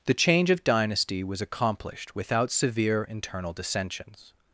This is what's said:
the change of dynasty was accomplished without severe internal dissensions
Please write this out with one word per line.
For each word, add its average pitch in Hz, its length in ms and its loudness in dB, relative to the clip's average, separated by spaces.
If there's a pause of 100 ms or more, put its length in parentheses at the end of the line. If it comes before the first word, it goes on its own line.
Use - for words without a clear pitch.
the 165 60 4
change 175 360 4
of 180 140 2
dynasty 107 600 0
was 95 180 -6
accomplished - 720 -4
without 117 360 0
severe 110 560 2
internal 92 460 -6
dissensions - 800 -6 (200)